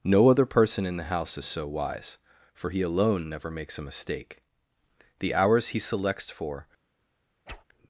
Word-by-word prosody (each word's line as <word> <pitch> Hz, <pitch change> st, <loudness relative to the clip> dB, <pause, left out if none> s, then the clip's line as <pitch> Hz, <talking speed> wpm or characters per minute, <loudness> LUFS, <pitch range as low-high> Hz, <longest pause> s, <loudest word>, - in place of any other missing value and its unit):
No 100 Hz, +7 st, +7 dB
other 130 Hz, 0 st, +6 dB
person 110 Hz, -5 st, +3 dB
in 90 Hz, -1 st, -5 dB
the 85 Hz, -, -8 dB
house -, -, -1 dB
is -, -, -2 dB
so 80 Hz, -3 st, 0 dB
wise, 75 Hz, 0 st, -5 dB, 0.4 s
for -, -, -7 dB
he 95 Hz, +1 st, -2 dB
alone 90 Hz, -1 st, 0 dB
never 80 Hz, +1 st, -9 dB
makes 80 Hz, -2 st, -5 dB
a 75 Hz, -, -9 dB
mistake. 70 Hz, -, -5 dB, 0.8 s
The -, -, -2 dB
hours 115 Hz, +5 st, +4 dB
he 110 Hz, -, -2 dB
selects 100 Hz, -1 st, 0 dB
for 70 Hz, -2 st, -9 dB
95 Hz, 160 wpm, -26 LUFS, 80-105 Hz, 0.8 s, No